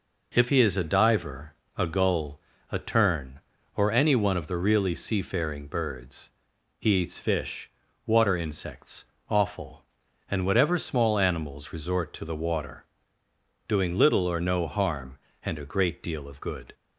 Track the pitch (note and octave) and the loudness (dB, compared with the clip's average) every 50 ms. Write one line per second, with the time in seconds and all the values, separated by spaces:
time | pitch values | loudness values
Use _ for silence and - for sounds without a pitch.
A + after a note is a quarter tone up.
0 | _ _ _ _ _ _ - B2 A#2+ - C#3+ C3+ A#2 G#2 F2+ G2 E2+ D#2+ F#2+ F#2+ | _ _ _ _ _ _ 2 2 4 4 6 6 6 4 4 0 0 2 4 4
1 | G#2+ A2+ A2+ G2+ - D2 C2+ C2+ C#2+ D#2 _ _ _ _ _ - F#2+ E2 D#2+ F#2+ | 4 4 4 2 -2 -6 -10 -10 -12 -16 _ _ _ _ _ -2 -2 0 2 2
2 | F#2+ F#2+ F2+ E2 D2+ D2 D2+ - _ _ _ _ _ _ - F#2 - - - A#2 | 2 2 2 0 -2 -4 -10 -14 _ _ _ _ _ _ -6 -6 -6 0 2 2
3 | G#2+ F#2+ E2+ D2+ C2+ C2 C2 C2 _ _ _ _ _ _ _ - G2+ G#2 A2 A#2+ | 4 4 2 -2 -4 -10 -16 -18 _ _ _ _ _ _ _ 0 0 2 2 2
4 | D3 D#3+ C#3 A2+ G#2 G2+ F#2+ F2 D#2+ D#2 F#2 F2 F2+ G#2 G#2+ G#2+ G2 F#2 E2+ - | 2 4 2 4 2 2 2 0 -2 -2 -4 0 2 2 2 4 2 0 -2 -4
5 | - - A2 G2+ F#2 - - F2 E2 D#2 D2+ D2 C#2+ C#2+ - F2 D#2+ D2+ C2+ B1+ | -4 -2 -2 -2 -2 -2 -4 -2 -2 -2 -4 -8 -10 -6 -4 -4 -4 -4 -6 -8
6 | B1 B1+ - - - - _ _ _ _ _ _ _ _ _ _ - A2 G2+ F#2+ | -12 -16 -16 -18 -18 -20 _ _ _ _ _ _ _ _ _ _ 0 2 2 2
7 | F2+ - - - - A2 G2+ E2 D2 - - - - _ _ _ _ _ _ _ | 0 -2 -6 -6 -2 -2 -2 -2 -2 -6 -10 -12 -14 _ _ _ _ _ _ _
8 | _ - A2 A2+ A2+ G#2 F#2 F2 E2 D#2 D2+ - - D2+ C2 - - - - - | _ 2 4 4 4 4 2 0 -2 -4 -6 -6 -8 -8 -10 -10 -14 -14 -14 -14
9 | - _ _ _ _ _ G#2+ G#2 G2+ - - - D2+ C#2+ C2+ - _ _ _ _ | -14 _ _ _ _ _ 2 2 2 2 -2 -12 -12 -12 -14 -20 _ _ _ _
10 | _ _ _ _ _ _ G2+ F#2+ F2+ F#2 G2 A#2 C#3+ D3+ F3 D#3+ - - - B2+ | _ _ _ _ _ _ -2 0 2 4 4 4 4 4 2 -2 -2 -2 0 2
11 | A#2 A2+ G#2+ G#2 G2 F#2 E2+ E2+ D#2 D2 C#2 C#2+ D2 - - D#2+ D2+ F2 F#2 F2+ | 2 2 2 2 2 2 2 0 -4 -6 -8 -10 -10 -8 -8 -6 -4 -2 -2 -2
12 | E2 - - - E2 D#2+ D#2+ D#2 D#2+ E2+ E2 D#2 C#2+ - - - _ _ _ _ | -2 -4 -8 -10 -6 -6 -4 -4 -2 -2 -2 -2 -4 -6 -14 -16 _ _ _ _
13 | _ _ _ _ _ _ _ _ _ _ _ _ _ - G#2+ G2 F#2+ F2 E2+ F#2+ | _ _ _ _ _ _ _ _ _ _ _ _ _ -2 0 0 0 0 2 4
14 | C3 D3+ B2+ G2+ F2+ F2+ F2 E2 F2 F2+ F#2 F2+ E2+ D2 - G#2 G2 F2 D#2 C#2+ | 4 4 4 2 2 2 0 0 0 0 0 0 -2 -2 0 0 0 0 0 -4
15 | C2 C2 C2+ - _ _ _ _ - G2+ E2 D2 C#2+ C#2+ - G2 F#2+ F2 D#2+ - | -8 -12 -16 -18 _ _ _ _ -8 -6 -6 -6 -8 -6 -2 0 0 0 -2 -4
16 | - F2 D#2 D2+ C#2 C#2+ C#2 C#2 - E2+ D2+ C2+ A#1+ - - _ _ _ _ | -8 -6 -6 -6 -8 -10 -12 -8 -8 -6 -6 -6 -10 -14 -20 _ _ _ _